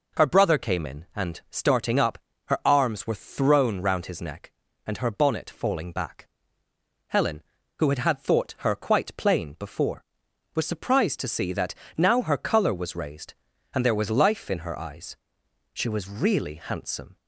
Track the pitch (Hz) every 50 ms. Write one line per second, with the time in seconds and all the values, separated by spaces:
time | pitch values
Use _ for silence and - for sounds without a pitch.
0 | _ _ _ - 156 135 - 190 196 165 160 135 - 113 95 87 78 65 69 76
1 | 85 _ _ 107 95 87 82 - _ _ - - - 151 131 120 - 120 117 139
2 | 127 117 - - _ _ _ _ _ - 135 - _ 139 143 143 135 117 110 101
3 | - - 107 - - - - - 135 139 147 143 135 117 101 92 90 98 95 90
4 | 85 - 90 - 87 78 73 - - - _ _ _ _ _ _ _ - 107 -
5 | 127 120 107 - 147 143 117 87 - - - _ - 110 95 80 85 90 - 92
6 | 82 - - - - _ _ _ _ _ _ _ _ _ _ _ _ _ _ _
7 | _ _ - 208 151 87 76 78 _ _ _ _ _ _ _ - 160 139 139 123
8 | 120 170 147 - _ - 170 123 - - - _ - 117 104 _ - - 220 -
9 | - - - - - 202 185 127 82 73 73 _ 101 - - - 147 110 82 -
10 | _ _ _ _ _ _ _ _ _ _ _ 160 156 - 170 - - - 254 269
11 | 240 147 - - - 120 - - 104 87 90 98 92 90 - - - - - -
12 | 170 185 233 254 202 156 147 - - - - 220 202 139 101 85 90 82 - 85
13 | 78 73 76 76 - - - _ _ _ _ _ _ _ - 131 120 123 110 104
14 | 107 95 110 123 156 208 220 - - - 95 85 78 85 80 - 82 78 71 80
15 | - - - _ _ _ _ _ _ _ _ _ _ _ _ - - 117 107 107
16 | 92 98 101 107 147 220 220 147 95 76 78 80 - - 110 85 - - - -
17 | 67 65 - _ _